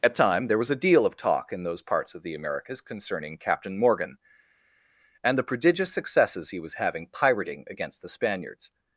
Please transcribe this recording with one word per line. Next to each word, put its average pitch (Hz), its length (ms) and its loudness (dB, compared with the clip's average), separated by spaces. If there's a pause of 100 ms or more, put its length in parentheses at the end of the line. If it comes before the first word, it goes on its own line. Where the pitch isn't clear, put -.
At 120 120 4
time 104 340 2
there 110 120 2
was 120 120 0
a 143 60 0
deal 147 300 6
of - 100 0
talk - 360 0
in 92 120 -8
those 85 180 -4
parts - 320 -2
of 82 80 -14
the 82 140 -8
Americas 76 440 -6
concerning 82 560 -8
Captain 95 400 -2
Morgan, 95 420 2 (1040)
and 131 160 2
the 127 60 0
prodigious 165 480 2
successes - 600 0
he 92 100 -8
was 82 140 -10
having 85 340 -4
pirating 98 600 0
against 95 340 -10
the 90 60 -12
Spaniards. 92 600 -6 (260)